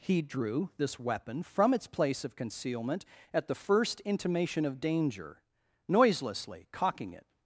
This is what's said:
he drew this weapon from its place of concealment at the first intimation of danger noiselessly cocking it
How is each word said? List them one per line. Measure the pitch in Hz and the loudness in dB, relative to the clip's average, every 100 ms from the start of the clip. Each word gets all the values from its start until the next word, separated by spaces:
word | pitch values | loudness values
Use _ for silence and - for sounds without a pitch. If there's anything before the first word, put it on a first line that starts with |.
he | - 180 | 2 0
drew | 147 131 110 127 185 - | 2 -2 0 -2 -4 -2
this | 143 - | -4 -2
weapon | 120 107 - 131 | -2 -2 -4 -8
from | - - 220 | -4 4 4
its | 254 | 4
place | - - 147 135 | -2 0 0 0
of | 135 | -6
concealment | - 117 - 131 120 117 180 - - - | -6 -8 -6 -6 -4 -4 -4 -6 -20 -4
at | 165 - | -4 -2
the | |
first | 135 - 202 233 - | -6 4 4 4 -4
intimation | 208 202 180 175 175 165 | -2 -2 0 0 0 0
of | 151 131 | -2 -2
danger | 160 165 151 104 76 - _ _ _ _ - | 0 2 0 -2 -12 -16 _ _ _ _ 0
noiselessly | 190 254 165 127 98 - 87 - | 6 6 4 -4 -6 -10 -14 -16
cocking | - 185 - 101 | -2 -2 -2 -12
it | 85 _ _ | -12 _ _